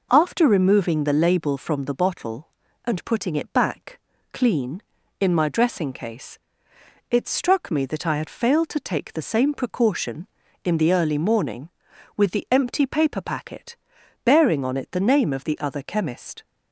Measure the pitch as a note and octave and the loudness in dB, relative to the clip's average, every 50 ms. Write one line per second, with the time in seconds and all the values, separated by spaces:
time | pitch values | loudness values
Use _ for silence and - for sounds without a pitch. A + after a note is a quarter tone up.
0 | _ _ B3 D4 F4 - - - E4+ B3+ G#3 F#3 F#3 F#3 G3+ G#3 F3+ F#3 D#3+ D#3 | _ _ 4 4 4 2 2 2 4 4 6 4 6 4 4 4 4 2 0 0
1 | C#3+ D3 C#3+ D3+ E3+ F3 F#3 F3 - D3+ C#3 C3+ - - D3+ C#3 C3+ C3+ C3+ - | 0 2 2 2 2 2 2 2 0 -2 -4 -4 -2 -4 -4 -2 -2 -6 -2 0
2 | F3 F#3+ F3 - - A#2 A2 B2+ D#3+ _ _ _ _ _ _ _ _ - G#3+ E3+ | -2 -2 -2 -4 -8 -8 -8 -8 -12 _ _ _ _ _ _ _ _ -4 -4 -4
3 | - - A#3 G#3 - F3 D3 D3 - - _ B3+ G#3 C3+ - - _ - - _ | -2 -4 -4 -2 -2 -4 -4 -4 -6 -2 _ 0 0 0 -4 -8 _ -20 -20 _
4 | _ _ _ _ _ _ - - B3+ A#3+ F#3+ D3 B2 B2 D3+ G#3 _ _ _ _ | _ _ _ _ _ _ -4 0 0 2 2 0 -2 -4 -8 -10 _ _ _ _
5 | _ _ _ _ G3 F#3 F3 E3 D#3 D3 - - - A#3+ - - E3 C3+ B2+ - | _ _ _ _ 0 2 2 2 2 0 2 0 0 0 0 -6 -6 -6 -6 -8
6 | B2+ A#2 A2+ B2+ - - - _ _ _ _ _ _ _ _ - - - _ _ | -10 -10 -10 -12 -16 -20 -20 _ _ _ _ _ _ _ _ -20 -20 -20 _ _
7 | _ _ - B3 - - - - - - F#4+ F#4+ - - E3+ C#3+ C3+ C3 - D3+ | _ _ -2 -2 -2 -2 -8 -4 0 0 0 0 0 -4 -2 -2 -2 -2 -4 -4
8 | - E3+ D3+ D3+ D#3 - - - - A#3+ C#4+ D#4+ E4 _ - D#4 _ - F#3+ D3+ | -2 -2 -2 -2 -4 -6 -6 -2 0 2 2 2 0 _ -4 -8 _ -2 -4 -4
9 | - - _ - - - - A3 C4 D4 C#4+ - B3+ - - - A#3+ A3 F3+ - | -4 -4 _ -8 -6 -2 0 0 0 0 0 -4 -6 -6 0 0 2 2 2 -2
10 | - - A2+ C#3 F#3 _ _ _ _ _ _ _ _ F3 E3+ D3+ D#3 E3 F#3 F3+ | -6 -8 -8 -10 -12 _ _ _ _ _ _ _ _ -2 2 2 4 4 4 2
11 | E3 D3+ D3+ D3 D#3+ G3+ A3+ G#3+ E3 B2 G2 A#2+ C#3+ E3+ _ _ _ _ - - | 2 0 0 0 0 2 0 0 0 -2 -6 -8 -12 -14 _ _ _ _ -20 -20
12 | - _ _ - G#3 F#3 - G#3 - _ B3+ C4+ C4 A#3+ - - C#4 - - D4 | -20 _ _ 0 0 0 0 -4 -2 _ 0 0 0 0 -2 -2 -2 -2 0 0
13 | D#4+ D4 - G3+ - - D3 C3 - - - - _ - - _ _ _ _ _ | 0 0 0 -4 -6 -6 -8 -8 -8 -12 -16 -16 _ -20 -20 _ _ _ _ _
14 | _ _ _ _ _ A#3 C#4 D#4+ D#4 A3+ E3 C#3 C3 B2+ B2+ C3+ - _ - F3+ | _ _ _ _ _ 4 4 6 6 4 2 0 0 -2 -2 -4 -6 _ -4 0
15 | F#3+ A3 C#4 D4 A#3+ D#3 C3+ C3+ - - D3+ - D3+ C#3 - D3 - - - G#3+ | 2 2 2 2 2 0 -2 -2 -2 -4 -4 -2 -4 -6 -6 -6 -10 -4 -4 -4
16 | G3 C#3 A#2+ - - - - - _ _ _ _ _ _ | -4 -4 -6 -8 -14 -18 -18 -20 _ _ _ _ _ _